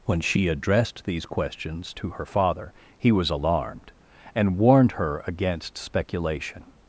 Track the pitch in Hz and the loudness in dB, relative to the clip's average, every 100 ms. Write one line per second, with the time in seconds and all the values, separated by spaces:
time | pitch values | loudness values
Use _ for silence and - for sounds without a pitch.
0 | - 87 - - 90 76 - 101 117 - | 0 -2 0 0 0 -2 2 2 0 -6
1 | - 87 - - 73 - - 82 90 - | -6 -6 -6 -6 -6 -6 -10 -10 -10 -10
2 | 95 - - 104 92 80 67 - - _ | -10 -8 -4 0 0 -2 -10 -18 -20 _
3 | 123 104 82 73 76 82 58 - - _ | 2 4 2 0 0 0 -2 -12 -20 _
4 | _ - - 117 101 90 113 135 123 - | _ -20 -8 0 0 4 6 8 6 2
5 | 80 73 - 87 92 85 - - - 95 | -4 -4 -6 -2 -2 -2 -8 -14 -4 -4
6 | - 90 80 78 - 90 - - | -4 -4 -4 -4 -8 -14 -20 -20